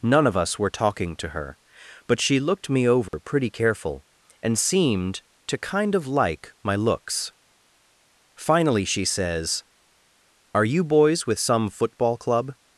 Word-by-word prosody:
None 140 +6 +5
of 120 - +2
us 85 -2 0
were 100 -2 0
talking 105 -6 -2
to - - -7
her - - -9 0.5
but - - +1
she 135 -1 +4
looked 185 +7 -2
me 130 -2 +2
over 120 -10 +2
pretty 130 - -2
careful 110 -1 -2 0.4
and 115 -1 +1
seemed 105 - +1 0.2
to - - -2
kind 200 +1 -1
of 175 -8 -1
like 130 - -1
my 100 - -1
looks. 105 +3 -1 1.0
Finally 155 - +2
she 100 - 0
says 85 -3 -1 0.9
Are 105 - +4
you 155 +12 +1
boys 155 +1 +4
with 110 -3 -1
some 115 -4 +2
football 115 +3 -1
club? 120 +3 -1
115 Hz, 150 wpm, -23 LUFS, 100-145 Hz, 1.0 s, None